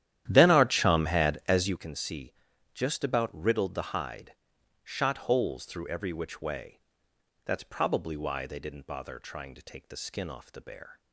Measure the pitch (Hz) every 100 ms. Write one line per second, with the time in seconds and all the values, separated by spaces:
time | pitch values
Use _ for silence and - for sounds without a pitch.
0 | _ _ - 104 175 156 123 - 101 82
1 | 78 82 76 73 - 92 90 90 82 73
2 | - 78 64 _ _ _ _ - 127 -
3 | 131 120 117 80 92 110 95 90 - 92
4 | 67 55 - _ _ _ _ _ - -
5 | 135 139 - 127 95 64 - 90 82 82
6 | 95 80 80 - 78 69 - _ _ _
7 | _ _ _ _ - 95 - - 170 135
8 | 82 76 73 69 67 71 73 71 69 69
9 | 67 62 - 78 69 65 - 69 _ -
10 | - - 85 62 - - - 50 - -
11 | _